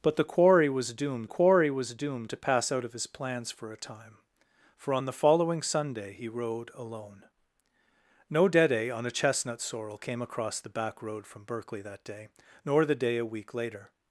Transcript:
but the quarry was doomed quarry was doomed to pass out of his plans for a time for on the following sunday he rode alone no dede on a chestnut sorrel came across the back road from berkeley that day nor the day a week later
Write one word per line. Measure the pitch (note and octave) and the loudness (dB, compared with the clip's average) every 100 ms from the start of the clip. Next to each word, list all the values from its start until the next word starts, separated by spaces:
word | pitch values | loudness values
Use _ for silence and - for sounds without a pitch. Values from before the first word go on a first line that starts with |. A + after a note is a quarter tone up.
but | D#3 | 2
the | D3+ | 2
quarry | D3+ - F3+ F#3 D3 | 0 6 8 8 6
was | C3+ A#2+ | 0 -4
doomed | A#2 C#3+ B2+ | -4 -4 -4
quarry | A2 - F3+ F#3+ D3+ | -8 2 6 6 4
was | C3+ A#2+ | 0 -6
doomed | A#2+ D3 B2+ A2 | -6 -6 -6 -8
to | - | -6
pass | - B2 - | 2 2 2
out | C3 A#2+ | -4 -4
of | |
his | A#2 - | -10 -12
plans | - C3 B2 A#2 | -8 -8 -6 -8
for | - A2 | -12 -14
a | A2 | -12
time | - A2 A2 A2 _ _ _ _ _ _ | -14 -14 -20 -20 _ _ _ _ _ _
for | - | -2
on | C3 C3 | 0 -2
the | |
following | - D3+ E3 E3+ E3+ | 4 6 6 4 -2
sunday | - D#3 D3 A2+ G2+ | -2 -2 -2 -6 -10
he | G2+ A#2 | -8 -8
rode | A#2 A#2 A2+ A#2 - | -4 -4 -4 -8 -12
alone | A#2 A2 G#2 G2 - _ _ _ _ _ _ _ _ _ _ | -12 -12 -14 -20 -20 _ _ _ _ _ _ _ _ _ _
no | D3+ F#3+ | 4 6
dede | E3 D#3+ A#2 A#2 | 6 4 2 -2
on | A#2 A#2+ | -4 -6
a | |
chestnut | - C#3+ C3 B2+ A#2 | 0 0 0 -4 -8
sorrel | - A#2 G#2+ G#2+ | -8 -8 -10 -10
came | - A#2+ | -8 -8
across | A#2+ - A2+ - | -6 -6 -6 -6
the | A2+ | -8
back | A2+ A2 - | -6 -6 -6
road | A2 G#2+ G2+ | -10 -10 -12
from | G#2+ | -20
berkeley | G#2 A#2 - G#2+ | -10 -10 -8 -12
that | G2+ G2 | -12 -14
day | - G#2 G#2+ _ _ - | -14 -14 -16 _ _ -14
nor | D3 C#3+ D#3 | 0 2 2
the | C#3 | 2
day | A#2+ A#2+ | 0 0
a | A2+ | -2
week | A2 G2+ | -8 -8
later | A#2+ A#2 G2+ G2 _ _ | -6 -6 -8 -18 _ _